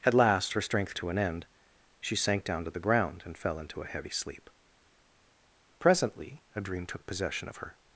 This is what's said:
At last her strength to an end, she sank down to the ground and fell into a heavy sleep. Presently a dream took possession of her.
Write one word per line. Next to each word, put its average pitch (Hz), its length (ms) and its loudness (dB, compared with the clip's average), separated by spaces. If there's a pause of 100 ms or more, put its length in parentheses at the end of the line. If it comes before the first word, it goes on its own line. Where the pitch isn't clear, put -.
At 123 100 4
last 110 400 6
her 107 80 0
strength - 340 0
to 87 140 -4
an 90 100 0
end, 87 280 -2 (540)
she - 160 -4
sank 101 280 2
down 85 200 -2
to 82 60 -4
the 82 100 -8
ground 90 440 2
and 82 120 -10
fell 80 220 -4
into 73 240 -10
a 76 40 -8
heavy 80 240 -8
sleep. - 400 -8 (1300)
Presently 143 640 2 (120)
a 104 60 -4
dream 92 260 -4
took - 200 -10
possession 90 420 -4
of - 100 -12
her. - 200 -12 (180)